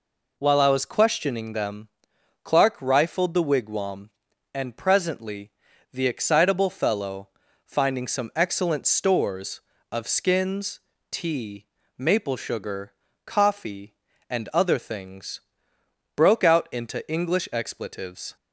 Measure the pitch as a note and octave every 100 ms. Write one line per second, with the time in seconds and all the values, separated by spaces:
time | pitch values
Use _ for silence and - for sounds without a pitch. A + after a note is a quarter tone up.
0 | _ _ _ _ C#3+ C#3+ C#3 C3+ - -
1 | A3+ - C#3+ A#2 A2 G#2+ G#2 G#2 G#2+ _
2 | _ _ _ _ - D#3+ G#3+ - C3 C3+
3 | E3 - F3+ E3+ D#3 C#3 G#2+ G#2+ G2+ G2
4 | G#2 _ _ _ _ C3+ C3 - F#3+ G3
5 | E3+ C#3 A2 G2+ G2+ _ _ _ _ -
6 | C3 - - D#3 F3+ F#3 F#3+ - B2+ G#2
7 | G2 G2 G2 _ _ _ _ - C3+ C3
8 | B2 - A#2 - F3+ - F3 D3+ - -
9 | F#3+ F3+ A2 F#2+ G2 - _ _ _ A#2
10 | A2+ - - F#3 F#3 G3 G3 - _ _
11 | _ - E3+ D3 G#2+ G2+ _ _ _ -
12 | C3+ G#3 D3 B2+ - A#2 G#2 G2 G2+ _
13 | _ _ - - G3+ G3+ G#2+ G2 G2+ _
14 | _ _ _ B2 A2 D#3+ F3+ C3+ - G#2
15 | F#2+ F#2+ - - _ _ _ _ _ _
16 | _ - E3 A#3 E3+ E3 - B2 A#2+ -
17 | - D#3+ E3+ F3+ - A#2 A2+ - G#2 -
18 | F#2 F#2 - - _